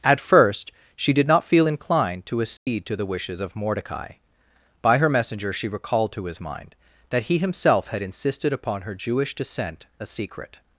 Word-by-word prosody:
At -, -, +6 dB
first -, -, +5 dB, 0.2 s
she 140 Hz, -, +2 dB
did 145 Hz, 0 st, +3 dB
not 160 Hz, +2 st, +5 dB
feel 165 Hz, -2 st, +5 dB
inclined 145 Hz, -, -1 dB
to 120 Hz, -1 st, -3 dB
accede 115 Hz, 0 st, -3 dB
to 105 Hz, -, -3 dB
the 105 Hz, 0 st, -4 dB
wishes 95 Hz, 0 st, -6 dB
of 95 Hz, 0 st, -7 dB
Mordecai. 105 Hz, -2 st, -5 dB, 0.7 s
By 115 Hz, +2 st, +6 dB
her 160 Hz, +2 st, +4 dB
messenger 110 Hz, -6 st, 0 dB
she 115 Hz, -, -3 dB
recalled 105 Hz, +1 st, -2 dB
to 100 Hz, -4 st, -8 dB
his 85 Hz, -2 st, -9 dB
mind, -, -, -12 dB, 0.3 s
that 125 Hz, -2 st, 0 dB
he 175 Hz, +9 st, +1 dB
himself 185 Hz, 0 st, +3 dB
had 105 Hz, -2 st, -5 dB
insisted 140 Hz, +9 st, -2 dB
upon 100 Hz, -7 st, -5 dB
her 105 Hz, -2 st, -9 dB
Jewish 125 Hz, +8 st, -2 dB
descent -, -, -5 dB
a -, -, -9 dB
secret. -, -, -7 dB
115 Hz, 185 wpm, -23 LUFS, 100-140 Hz, 0.7 s, At